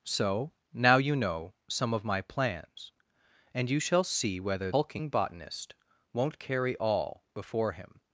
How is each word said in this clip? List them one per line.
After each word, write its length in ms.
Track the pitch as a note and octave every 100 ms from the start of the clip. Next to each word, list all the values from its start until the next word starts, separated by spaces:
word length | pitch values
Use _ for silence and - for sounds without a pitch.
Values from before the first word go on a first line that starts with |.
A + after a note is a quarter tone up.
So 480 | - - G#2 G2+ D3 _ _
now 240 | A#2+ B2 C3
you 180 | C#3
know 380 | C#3+ G2+ E2 F2 _ _
some 240 | - A#2+
of 100 | A2+
my 180 | G#2+ G2
plans, 720 | - - B2+ E2+ - - - _ _ _ _ _ _
and 160 | B2 B2
you 100 | C#3+
shall 240 | - F3+
see 360 | F#3 - A2+ F#2
whether 320 | G2 F#2+ F#2+
hulking 340 | B2+ D3 - D#3
botanist 640 | A#2+ F#2+ F2 D2 - - - _ _ _
won't 280 | A#2+ C#3+ -
carry 360 | - C3 B2+ -
all 460 | A2 G2+ D2+ - _
before 380 | - - A2+ A2
him." 300 | - - - _